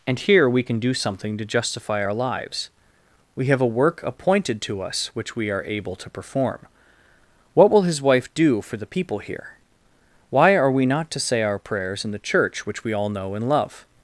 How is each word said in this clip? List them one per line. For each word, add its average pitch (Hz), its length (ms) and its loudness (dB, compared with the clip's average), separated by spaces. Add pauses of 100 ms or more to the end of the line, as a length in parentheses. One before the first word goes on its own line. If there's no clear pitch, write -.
"And 127 120 -2
here 180 300 6
we 123 140 2
can 120 160 -2
do 123 140 0
something 107 440 -6
to 110 80 -6
justify 107 580 -4
our 101 120 -2
lives. 117 560 -6 (680)
We 135 120 -2
have 135 140 2
a 120 140 2
work 139 280 0
appointed 180 600 0
to 101 180 -6
us - 320 -6
which - 220 -8
we 110 140 -4
are 98 140 -2
able 98 320 -6
to - 140 -16
perform. 120 500 -4 (960)
What 202 180 8
will 208 120 6
his 165 180 -2
wife 131 320 2
do 139 280 4
for - 160 -10
the 104 80 -10
people 180 320 -6
here? - 300 -10 (800)
Why 156 240 6
are 139 180 4
we 131 140 2
not 147 260 0
to - 80 -8
say 120 220 0
our 101 180 0
prayers 98 460 -6
in 107 60 -6
the 101 80 -10
Church - 460 -2
which - 180 -8
we 113 100 -2
all 104 160 -2
know 98 260 -6
and 113 140 -4
love? - 400 -2 (140)